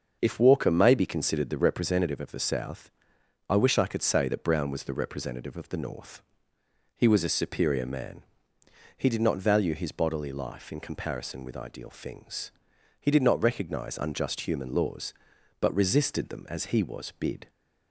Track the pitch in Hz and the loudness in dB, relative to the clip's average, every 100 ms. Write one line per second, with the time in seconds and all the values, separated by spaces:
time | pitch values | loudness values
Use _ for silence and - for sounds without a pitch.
0 | _ _ 110 - 123 139 92 85 107 131 | _ _ -2 6 6 6 4 6 6 6
1 | 92 78 - 76 73 71 80 - 87 92 | 2 -2 -2 -2 -2 2 2 2 -2 0
2 | 85 69 71 67 - 62 53 - - _ | 0 -4 -8 -6 -4 -4 -6 -12 -16 _
3 | _ _ _ _ - 101 123 - 95 95 | _ _ _ _ 0 2 4 4 2 0
4 | - 87 67 64 - 78 71 69 - 67 | 2 2 2 -2 0 2 0 -4 -6 -4
5 | 64 - 67 62 67 80 - 82 64 50 | -4 -6 -6 -8 -8 -12 -8 -6 -6 -10
6 | - - _ _ _ _ _ _ _ _ | -14 -20 _ _ _ _ _ _ _ _
7 | 117 107 82 - - - 82 67 62 65 | 6 6 4 -2 -4 0 0 0 -2 -6
8 | 52 50 _ _ _ _ _ - - _ | -8 -14 _ _ _ _ _ -20 -20 _
9 | 131 113 113 82 104 104 92 78 82 - | 0 4 2 2 2 4 2 0 -4 -2
10 | 80 76 73 67 62 - - 78 - 78 | -2 0 -4 -6 -8 -10 -12 -10 -8 -6
11 | - 65 - 67 64 64 58 - 55 - | -4 -4 -6 -10 -10 -10 -10 -12 -14 -12
12 | 69 50 - - - _ _ _ _ _ | -14 -14 -12 -12 -12 _ _ _ _ _
13 | - 143 127 78 113 - 82 71 57 - | 2 4 4 4 2 0 -6 -6 -6 -4
14 | 78 73 73 - - 76 64 73 73 50 | -4 -2 -4 -4 -4 -4 0 0 0 -4
15 | - _ _ _ _ _ - 98 92 127 | -14 _ _ _ _ _ 0 2 4 2
16 | - - - - - 85 - 117 73 53 | 0 -4 -6 -10 -8 -8 0 0 0 -6
17 | - - 76 50 - _ _ _ _ | -12 -4 -4 -4 -14 _ _ _ _